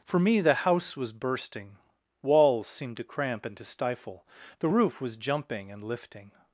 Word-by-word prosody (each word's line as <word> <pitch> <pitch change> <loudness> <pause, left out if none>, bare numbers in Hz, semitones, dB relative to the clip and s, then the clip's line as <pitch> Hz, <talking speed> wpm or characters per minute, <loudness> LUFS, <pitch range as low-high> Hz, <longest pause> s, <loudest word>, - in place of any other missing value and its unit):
For 180 - +1
me 210 +4 +5
the 155 -5 +7
house 175 0 +2
was 125 -4 -5
bursting, 110 -4 -5 0.5
walls 140 -6 +6
seemed 125 -6 -6
to - - -7
cramp 130 -7 -4
and 110 -3 -8
to - - -9
stifle, 125 -8 -4 0.3
the 160 - +1
roof 210 - +2
was 120 -4 -5
jumping 120 -6 -4
and 105 +1 -15
lifting. 105 -3 -10
125 Hz, 175 wpm, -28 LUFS, 110-150 Hz, 0.5 s, the